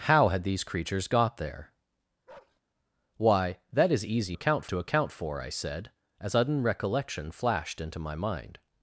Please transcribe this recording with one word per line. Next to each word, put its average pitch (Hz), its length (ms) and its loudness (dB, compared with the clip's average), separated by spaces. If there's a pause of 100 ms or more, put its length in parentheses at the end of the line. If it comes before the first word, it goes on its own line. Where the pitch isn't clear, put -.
How 147 240 6
had 92 120 0
these 95 220 -2
creatures 92 440 -4
got 117 300 2
there? - 360 -8 (1400)
"Why, 95 400 4 (160)
that 170 180 4
is 104 140 2
easy 101 320 -2
account 147 360 -2
to 90 100 -2
account 131 340 0
for," 73 260 -6
I 65 120 -8
said, 78 400 -6 (280)
as 101 160 -4
sudden 127 340 2
recollection 101 720 -2
flashed 107 480 -2
into 82 180 -6
my 78 160 -6
mind. 80 460 -6 (220)